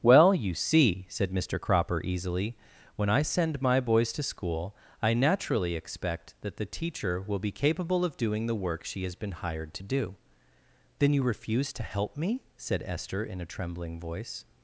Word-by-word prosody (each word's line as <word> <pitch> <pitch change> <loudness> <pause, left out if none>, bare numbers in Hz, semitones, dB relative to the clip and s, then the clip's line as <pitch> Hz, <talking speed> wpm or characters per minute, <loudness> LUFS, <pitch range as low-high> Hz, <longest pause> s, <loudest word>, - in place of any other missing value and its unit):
"Well, 155 +11 +11
you 100 - 0
see," 110 - +5
said 95 -2 -1
Mister 95 -1 -1
Cropper - - +2
easily, 90 +4 -2 0.4
"when 105 - 0
I 105 +8 +5
send 155 -2 +1
my 130 -1 +5
boys 115 -2 +3
to 150 - -3
school 85 -4 -3 0.2
I 110 +1 +3
naturally 120 - +2
expect 85 +1 -5
that 105 - -7
the 105 - -2
teacher 100 - -3
will 100 +1 -2
be 100 +2 -2
capable 175 - +1
of 175 -5 -1
doing 110 -1 0
the 115 -1 0
work 85 -5 -3
she 95 - -5
has 90 -1 -3
been 95 -3 -8
hired 80 -2 -5
to - - -7
do." 105 -1 -2 0.8
"Then 145 0 +6
you 140 -1 +3
refuse 125 +3 0
to 115 - -6
help 105 +1 -3
me?" 205 - -2
said - - -2
Esther 95 +2 -4
in 95 -4 -6
a 85 - -9
trembling 85 -2 -6
voice. 85 0 -7
105 Hz, 185 wpm, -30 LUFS, 90-135 Hz, 0.8 s, Well